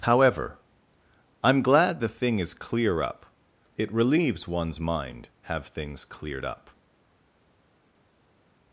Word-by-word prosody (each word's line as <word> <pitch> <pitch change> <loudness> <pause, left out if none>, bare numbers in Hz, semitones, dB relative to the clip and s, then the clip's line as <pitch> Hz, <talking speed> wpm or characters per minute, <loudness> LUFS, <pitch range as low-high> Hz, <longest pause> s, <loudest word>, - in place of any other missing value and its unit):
However, 125 0 +4 0.9
I'm 135 +1 +6
glad 150 +2 +5
the 115 - 0
thing 115 0 -1
is 90 -2 -3
clear 115 -1 0
up: - - -6 0.5
it - - -2
relieves 115 - +2
one's 85 -2 -3
mind 75 -7 -5
have - - -6
things 75 -3 -8
cleared 70 -3 -9
up. - - -9
110 Hz, 110 wpm, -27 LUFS, 80-130 Hz, 0.9 s, I'm